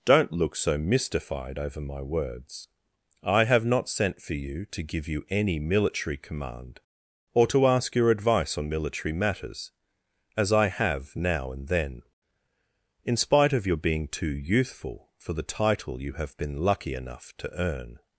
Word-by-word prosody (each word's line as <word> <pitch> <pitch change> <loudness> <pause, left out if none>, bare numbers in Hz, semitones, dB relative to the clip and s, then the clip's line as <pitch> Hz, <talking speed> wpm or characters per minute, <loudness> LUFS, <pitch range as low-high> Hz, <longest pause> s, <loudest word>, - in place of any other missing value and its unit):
Don't - - +6
look - - -1
so - - +1
mystified 75 - -1
over 70 +1 -6
my 70 -1 -8
words. 70 -3 -6 0.5
I 105 +4 +5
have 115 -1 +5
not 125 +1 +2
sent - - 0
for - - -6
you 70 +5 -6
to - - -5
give 80 0 -6
you 75 -2 -4
any 95 -5 +1
military 95 +7 +1
command, 65 -4 -10 0.5
or 120 0 +7
to 135 -1 +5
ask 125 -1 +3
your 120 -1 +5
advice 115 +1 +2
on 75 0 -4
military 80 0 -3
matters, 95 +3 -3 0.7
as 110 0 +3
I 110 -1 +6
have 70 -6 -2
now 80 -7 -1
and 70 +1 -11
then 75 -9 -1 1.0
in 120 - +1
spite 145 +5 +5
of 115 -7 +1
your 85 -4 +1
being 80 -1 -1
too 80 -6 -3
youthful 100 - -2
for - - -8
the - - -4
title 105 -12 -1
you 70 0 -7
have - - -7
been 70 -1 -5
lucky 95 -5 0
enough 65 -1 -11
to - - -7
earn. 65 -9 -4
80 Hz, 165 wpm, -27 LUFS, 70-105 Hz, 1.0 s, or